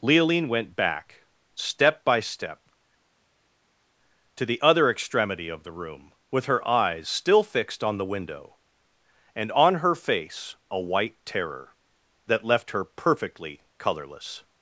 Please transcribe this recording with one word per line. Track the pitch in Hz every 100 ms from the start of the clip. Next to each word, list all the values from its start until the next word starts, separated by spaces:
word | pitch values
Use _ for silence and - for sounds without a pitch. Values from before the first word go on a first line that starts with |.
Leoline | 117 156 165 170 151
went | 117 98
back, | 87 92 76 - - _ _ _
step | - - - 143 -
by | - 120
step, | - - 87 78 _ _ _ _ _ _ _ _ _ _ _ _ _ _ _ _ _ -
to | 120
the | 120
other | 151 165 139
extremity | 110 - 127 104 92 82
of | 80
the | 82
room, | 82 82 69 73 _ _
with | 131 127
her | 123 -
eyes | 120 98 82 78
still | - - 208
fixed | - 127 107 -
on | 110 104
the |
window, | 95 101 85 73 - _ _ _ _ _ _ _ _
and | 113 110
on | 143 165
her | 180 175
face | 165 - 104 76 - - - _
a | 95
white | 90 95 110 _
terror, | - 101 82 65 67 _ _ _ _ _ -
that | 113
left | 113 117 -
her | 104
perfectly | 92 - 170 147 95 - 80 73 _ _
colorless. | 107 80 69 71 - - _ _